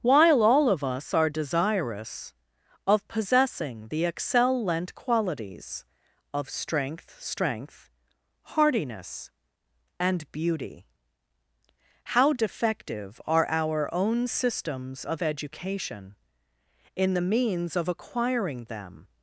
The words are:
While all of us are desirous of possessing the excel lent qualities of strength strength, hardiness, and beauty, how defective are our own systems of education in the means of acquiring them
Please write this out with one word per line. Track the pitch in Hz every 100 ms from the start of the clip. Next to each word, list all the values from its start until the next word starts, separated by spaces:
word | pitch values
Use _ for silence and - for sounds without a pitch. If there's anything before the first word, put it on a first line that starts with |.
While | 240 277 330 277
all | 214 269 277
of | 160
us | 135 127 -
are | 170 156
desirous | 151 143 170 196 214 127 101 113 - - _ _ _ _ _ -
of | 208 _
possessing | 220 202 254 269 - 147 113 110
the | 156
excel | 170 - - 247 247 254
lent | 202 165 180
qualities | - - 233 208 135 101 87 - - _ _ _ _ _
of | 143 139
strength | - - 156 135 165 - -
strength, | - - 170 113 139 - _ _ _ _ _ _ -
hardiness, | - 302 254 139 104 90 - - _ _ _ _ _ _ _
and | 180 185 143
beauty, | 151 170 160 110 80 _ _ _ _ _ _ _ _ _ _ _ _ -
how | - 277
defective | 269 220 - 220 220 - 107 98 - -
are | 160 -
our | 160 160 156 151
own | 180 208 233 240
systems | - 247 - - 131 127 131
of | - 160
education | 165 151 143 - 185 196 - 107 95 - _ _ _ _ _ _ _
in | - 190
the | 180 180
means | 226 247 180 175
of | 180 165
acquiring | 175 - 240 247 254 185 127 117
them | 110 92 82 - _